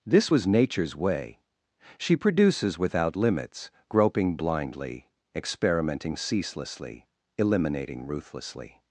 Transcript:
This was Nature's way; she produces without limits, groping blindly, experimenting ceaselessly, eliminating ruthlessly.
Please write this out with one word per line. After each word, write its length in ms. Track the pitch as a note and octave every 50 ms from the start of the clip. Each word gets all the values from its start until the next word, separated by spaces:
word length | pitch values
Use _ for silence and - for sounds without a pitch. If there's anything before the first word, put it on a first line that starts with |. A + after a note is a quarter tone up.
| _
This 280 | G#2+ C3 G3+ - -
was 160 | E3 B2+ F2
Nature's 480 | F#2+ G2+ A2+ C3 B2+ - G2 E2+ D2 -
way; 460 | D2+ E2+ G2 E2+ C#2 C2 A1+ - _ _ _ _ _ _ _ _ _ _ - - _
she 160 | - - E3+
produces 640 | D3 - G#3 F3 F3 G#3 G3 - - - G2+ E2 D#2+
without 380 | F#2 F2 - F2 E2 E2 D#2+
limits, 560 | F#2 A2 A#2 F#2+ D2 B1 - - - - - _ _ _ _
groping 480 | - A2 G#2 G#2 - G#2+ F#2+ F2+ E2+
blindly, 720 | D2+ D#2 E2 E2 D#2 C#2+ C2 - C2 C#2 B1+ B1 B1+ _ _ _ _ _ _ _
experimenting 800 | D#2+ - - - _ - F#2+ E2+ E2+ D#2+ D2+ D2 C#2+ - E2 D#2
ceaselessly, 920 | - - - A#2 G2+ E2+ - - - C#2 - - - C#2 B1 A1+ A#1 _ _ _ _ _ _ _ -
eliminating 680 | G#2 G#2 G#2 F#2+ D#2+ D#2 D2 C#2 C2+ - C2 B1 C2
ruthlessly. 760 | C#2 D2 D2 - - - C2 - - - B1+ A#1+ - _ _ _ _